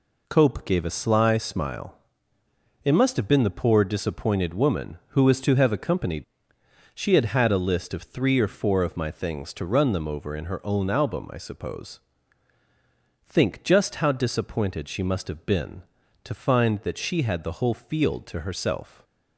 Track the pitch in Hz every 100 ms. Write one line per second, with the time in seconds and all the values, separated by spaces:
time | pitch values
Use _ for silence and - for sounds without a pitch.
0 | _ _ _ - 147 - - 90 85 -
1 | 113 107 113 110 - - 71 57 87 -
2 | _ _ _ _ _ _ _ _ 139 160
3 | 262 - 101 143 107 - 123 110 95 104
4 | - 90 113 101 87 87 143 85 53 85
5 | _ 135 131 131 - 131 127 104 - 180
6 | 92 78 - _ _ _ _ _ _ -
7 | - 180 110 131 117 98 92 90 - 87
8 | - - 131 131 101 - 107 95 87 -
9 | 78 - 87 76 71 - 87 123 143 92
10 | 78 76 73 76 85 95 101 101 95 117
11 | 139 73 - - - - 65 50 - -
12 | _ _ _ _ _ _ _ _ _ _
13 | _ _ _ - 107 - - 190 - -
14 | 151 131 123 - 104 - 98 82 73 -
15 | 92 92 - 78 - 95 52 87 - _
16 | _ _ - - - 123 117 101 92 -
17 | - 175 117 85 - - 123 110 _ 156
18 | 127 64 - 87 80 - 107 71 - -
19 | _ _ _